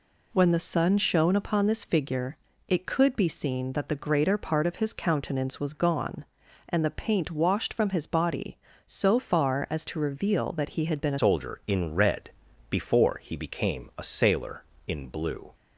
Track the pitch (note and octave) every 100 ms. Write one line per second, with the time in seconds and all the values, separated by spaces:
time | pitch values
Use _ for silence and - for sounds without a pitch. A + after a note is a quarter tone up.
0 | _ _ _ F#3+ F3+ E3+ - F3 E3+ G3+
1 | - E3 D#3+ G3+ - G#3 G3+ A3 - D#3+
2 | C3+ C3 B2+ - _ _ - F3+ - -
3 | B3+ C4 E3+ - C#3+ B2+ C3 C3 C#3 C#3+
4 | D3 D3 D3+ G#3 - D3+ E3 - A3 -
5 | - D3+ - C3+ C3 - C#3+ D3+ F3 D#3
6 | - - - _ _ - - E3 D#3 -
7 | - G#3 D#3+ D3+ E3+ G#3 - - G#3 F#3+
8 | - E3 E3+ D3 - - _ - - -
9 | F#3+ A#3 - E3+ C#3 C3 - D#3 - D#3+
10 | D3 C#3 G3+ F3+ A2+ D#3+ C#3+ - D#3+ D3+
11 | D3 C#3 A2 E2 B1+ - - G2 E2 D#2+
12 | G#2 B1+ - - _ - - F#2+ - A#2+
13 | G2+ - - D#2 D#2+ - G#2 C2 A#1+ -
14 | - - A2 E2 A1 - _ - - D#2
15 | C2 D#2 D#2+ B1+ - - _